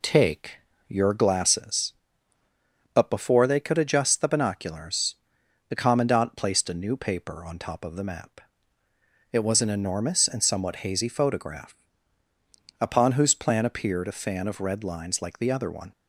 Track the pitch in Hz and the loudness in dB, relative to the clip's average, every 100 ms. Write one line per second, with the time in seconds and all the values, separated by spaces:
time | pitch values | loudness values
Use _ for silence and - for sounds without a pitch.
0 | - 151 95 76 - - _ _ _ 98 | 6 4 4 0 -12 -20 _ _ _ 0
1 | 98 104 104 92 90 - - - - _ | 0 4 2 4 2 0 -2 -4 -4 _
2 | _ _ _ _ _ _ _ _ _ - | _ _ _ _ _ _ _ _ _ 2
3 | - 113 - 123 127 143 - 165 147 143 | 2 -2 4 4 6 2 0 -2 2 0
4 | 135 - 151 151 120 90 87 80 82 - | 2 0 0 0 0 -2 -10 -10 -8 -4
5 | - - _ _ _ _ _ - 123 120 | -4 -6 _ _ _ _ _ 0 4 4
6 | 120 120 117 - 101 92 - 85 98 127 | 4 4 2 -2 -2 0 -2 -6 -4 -4
7 | - 90 - 78 82 87 - 82 85 85 | -4 -4 -6 -12 -12 -10 -10 -10 -10 -8
8 | 98 85 - - _ _ _ _ _ _ | -8 -8 -14 -20 _ _ _ _ _ _
9 | _ _ _ 117 107 110 110 101 101 95 | _ _ _ 0 2 2 2 0 -2 -2
10 | 123 180 - 110 - 101 92 - 95 95 | 0 2 0 2 0 0 -4 -4 -4 -2
11 | 117 - 143 98 - 76 - _ _ _ | -2 0 0 0 -8 -12 -16 _ _ _
12 | _ _ _ _ _ _ - _ 117 123 | _ _ _ _ _ _ -20 _ 0 4
13 | 123 127 147 - - 110 117 - 107 90 | 4 4 2 2 0 0 0 -2 -2 -2
14 | 92 - - 92 101 101 95 101 104 85 | -4 -6 -6 -4 -4 -4 -4 -4 -6 -8
15 | 85 - 87 - 120 131 98 85 101 _ | -6 -6 -6 -4 -4 -2 -4 -8 -14 _